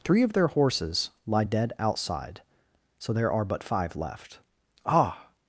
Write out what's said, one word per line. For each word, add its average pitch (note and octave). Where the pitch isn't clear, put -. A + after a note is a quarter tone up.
Three G#3+
of A3
their F#3
horses B2
lie G#2+
dead A2
outside, G2+
so -
there A2+
are A2
but F#2+
five F2+
left." -
"Ah! -